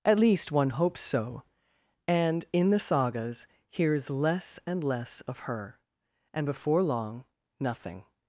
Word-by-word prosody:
At 215 Hz, 0 st, +7 dB
least 210 Hz, -8 st, +5 dB
one 140 Hz, -2 st, +3 dB
hopes 170 Hz, +7 st, 0 dB
so; 120 Hz, +2 st, -2 dB, 0.6 s
and, 170 Hz, -1 st, +3 dB
in 175 Hz, +2 st, +4 dB
the 205 Hz, -, +5 dB
Sagas, 120 Hz, -, -1 dB, 0.2 s
hears 150 Hz, -5 st, +1 dB
less 155 Hz, +6 st, -1 dB
and 175 Hz, -1 st, -3 dB
less 125 Hz, -4 st, -3 dB
of 125 Hz, +1 st, -9 dB
her, 105 Hz, -5 st, -7 dB, 0.5 s
and 155 Hz, -2 st, -2 dB
before 150 Hz, +4 st, +2 dB
long 120 Hz, -, -2 dB, 0.3 s
nothing. -, -, -5 dB
150 Hz, 140 wpm, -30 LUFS, 125-175 Hz, 0.6 s, At